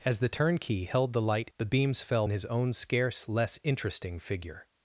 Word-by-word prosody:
As 125 -4 +2
the 125 - +2
turnkey 150 - 0
held 130 +5 +1
the 120 - +2
light 110 0 0
the 115 - -3
beams 130 +3 +2
fell 110 -4 +1
his 105 0 -1
own 125 +1 0
scarce 125 +1 +1
less 115 -2 +1
interesting 105 - -2
figure. 85 -4 -8
115 Hz, 185 wpm, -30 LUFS, 105-125 Hz, -, As